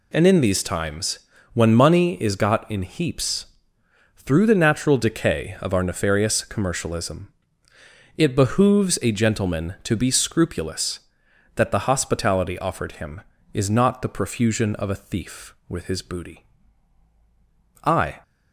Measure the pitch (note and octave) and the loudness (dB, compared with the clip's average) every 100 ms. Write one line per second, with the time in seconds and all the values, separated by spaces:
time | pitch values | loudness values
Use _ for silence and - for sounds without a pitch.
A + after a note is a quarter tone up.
0 | _ D#3+ F3+ F#3 A#2 F#2+ - F2 D#2+ D#2 | _ 4 6 6 4 0 -2 -6 -6 -6
1 | - - _ _ _ A#2 A2+ A2+ C#3+ F3 | -8 -10 _ _ _ 2 6 8 6 6
2 | F3 F3+ A2 F#2+ G#2 A2 - G#2 F2+ - | 2 -2 -4 0 0 0 -2 -8 -8 -6
3 | E3 - - - - _ _ _ _ _ | -6 -6 -6 -8 -10 _ _ _ _ _
4 | _ _ - C#3+ A3 G3+ D#3 D3+ - C3+ | _ _ 0 2 4 4 4 2 2 2
5 | A2 - A2 D2+ - G2+ G2 F#2 F2+ F2 | 2 0 0 0 -6 -8 -2 -2 -2 -2
6 | G2+ G2+ G#2+ - - - F#2+ E2 E2+ E2+ | 0 2 0 -2 -4 -4 -4 -4 -6 -8
7 | - E2 G2 _ _ _ _ _ - _ | -8 -12 -16 _ _ _ _ _ -20 _
8 | _ - - C3 B2+ - G3+ G3+ F#3+ - | _ 0 0 4 2 4 4 4 2 0
9 | A#2+ G2+ A2 G#2 F#2+ D#2+ E2 - - A2 | -2 0 0 0 -2 -4 -6 -10 -4 -2
10 | B2+ - - - E3 - D#2+ - - - | 0 0 0 0 0 -2 -8 -6 -8 -8
11 | _ _ _ _ _ - A2+ G#2 - C#3 | _ _ _ _ _ -2 0 0 0 -2
12 | - - A2 F#2+ F2+ F2+ F#2 - D#2+ - | 0 -2 0 0 -2 -4 -8 -8 -12 -10
13 | D#2+ E2 - _ _ G#2 G2 A2 B2 - | -14 -14 -18 _ _ -6 0 2 2 -2
14 | G#2+ - F#2+ - A#2 G#2+ G#2+ G#2 G2 G2 | -10 -6 -8 0 -2 0 -2 -2 -6 -6
15 | _ G2 - - - _ _ F2 - F#2 | _ -10 -10 -18 -20 _ _ -10 -6 -8
16 | - F2+ E2+ D#2+ _ _ _ _ _ _ | -6 -12 -12 -20 _ _ _ _ _ _
17 | _ _ _ _ _ _ _ _ D3+ D#3+ | _ _ _ _ _ _ _ _ 0 0
18 | D#2 - _ _ _ | -2 -6 _ _ _